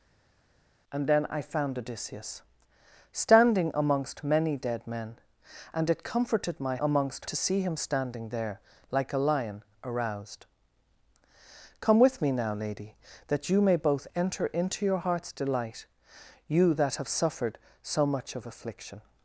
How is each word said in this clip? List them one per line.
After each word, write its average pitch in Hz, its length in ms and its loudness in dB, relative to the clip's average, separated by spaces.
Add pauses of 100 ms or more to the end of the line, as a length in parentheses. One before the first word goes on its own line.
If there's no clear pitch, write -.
(920)
And 143 140 -2
then 151 200 4
I 151 160 -6
found 143 360 -4
Odysseus 113 640 -10 (720)
standing 220 600 6
amongst 143 500 0
many 151 340 0
dead 120 280 -4
men, 117 320 -8 (540)
and 160 160 0
it 165 160 0
comforted 233 560 -2
my 131 200 -2
amongst 143 500 0
to 147 100 -6
see 190 240 0
him 175 160 -2
standing 123 520 -4
there 113 320 -4 (280)
like 131 240 -2
a 139 60 0
lion 131 440 0 (200)
aroused. 117 640 -6 (1300)
Come 220 180 6
with 254 220 6
me 143 100 2
now, 113 240 0
lady, 104 400 -8 (320)
that - 220 -2
you 196 120 4
may 190 160 6
both 143 380 0
enter 180 320 0
into 185 380 -2
your 190 140 0
heart's 175 340 -4
delight 127 520 -4 (640)
you 165 260 4
that 143 240 0
have 139 100 -6
suffered - 520 -2 (220)
so - 240 0
much 143 300 -4
of 120 100 -8
affliction. 110 560 -12 (240)